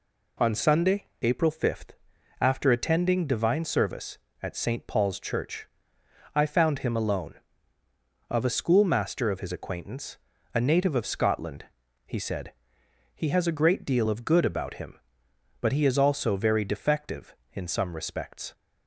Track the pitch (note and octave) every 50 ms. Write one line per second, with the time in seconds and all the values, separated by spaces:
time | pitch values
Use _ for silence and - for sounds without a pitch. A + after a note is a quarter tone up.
0 | _ _ _ _ _ _ _ - A#2+ A#2 G#2+ - - D3+ D3+ E3 E3+ F#3 G3 G3+
1 | _ _ _ _ - A#2 B2+ - E3 D#3+ - - - F#2 D2 - - - - _
2 | _ _ _ _ _ _ _ _ B2 B2+ C3 - - C#3 A#2+ A#2+ - - D#3+ E3+
3 | F3+ F3 F3+ F#3 F3 C3 B2+ G#2+ A2 A2+ B2+ D#3 E3 - - C3 A2 F#2 - -
4 | - - - _ _ _ _ _ - F#2 - - - A#2+ A#2 - - - - A2+
5 | G#2 G2 F#2 - - - - F#2+ - - - - - _ _ _ _ _ _ _
6 | _ _ _ - - - _ D3+ D3+ D3+ - F3+ E3 D#3+ D3 - - B2 A#2 A2+
7 | A2+ G#2+ G2+ F#2 D#2+ D2 - - _ _ _ _ _ _ _ _ _ _ _ _
8 | _ _ _ _ _ _ - A#2 A#2+ B2+ - - - - F3 G3+ G#3 F#3 C#3 A2
9 | G2 - - - B2+ G#2+ G2 - - F2 F2+ - - - F2+ F2 E2+ - A2+ C#3
10 | - - - _ _ _ _ _ _ _ - A#2+ A#2+ C3 D#3+ F3+ E3+ F3+ C#3+ B2
11 | G#2+ - - - - G2+ - - - D#2+ C#2+ C#2+ - _ _ _ _ _ _ _
12 | _ _ - G#2 - - F2 D2 C2+ - _ _ _ _ _ _ _ _ _ _
13 | _ _ _ _ D#3+ D3 D#3+ F#3 E3+ E3+ D#3+ C#3+ D3+ E3 F#3 - - - C3 A#2+
14 | A2 G#2+ G#2+ A#2 A#2+ - D#3+ F3 D3+ G#2+ E2+ E2+ C#2 C2 - - D#2+ C#2+ - -
15 | _ _ _ _ _ _ _ _ _ _ _ _ - A2 B2+ D3+ D3 C3+ B2 C#3+
16 | C#3 C#3+ C#3 - - A#2 G2+ G2 G#2 A2 A2 A2 G#2 G2 G#2 - - - D3 D3
17 | _ - D#2 C#2+ - - - _ _ _ _ G2+ F#2 F2 - - G2 F2+ E2+ D#2+
18 | - - - F2 D2+ - - - - - - _ _ _ _ _ _